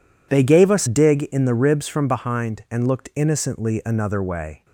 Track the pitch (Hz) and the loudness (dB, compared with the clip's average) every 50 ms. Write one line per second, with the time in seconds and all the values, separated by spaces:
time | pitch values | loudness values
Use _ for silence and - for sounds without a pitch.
0 | _ _ _ _ _ _ 135 139 135 123 151 170 196 185 208 196 - 123 107 139 | _ _ _ _ _ _ 2 2 4 6 6 6 6 6 4 0 0 -2 2 4
1 | 151 156 147 143 151 - - 139 135 127 120 117 131 143 151 147 - - - 156 | 4 4 4 0 -2 -4 -2 -2 0 0 0 2 2 2 2 0 -2 -6 -4 -4
2 | 143 127 127 120 - 123 120 120 117 113 107 98 - _ 113 117 120 127 131 123 | -2 -2 -2 -4 -4 -6 -6 -4 -4 -6 -8 -10 -12 _ -6 -2 -2 -2 -2 -4
3 | _ - _ 143 151 156 156 143 - 135 113 - 110 113 110 110 - 113 113 110 | _ -12 _ -2 -2 0 -2 -2 -4 -6 -6 -4 -4 -4 -4 -2 -4 -4 -4 -2
4 | 107 101 104 101 95 92 87 82 78 78 76 _ _ _ | -2 -2 -4 -4 -4 -4 -6 -8 -8 -10 -14 _ _ _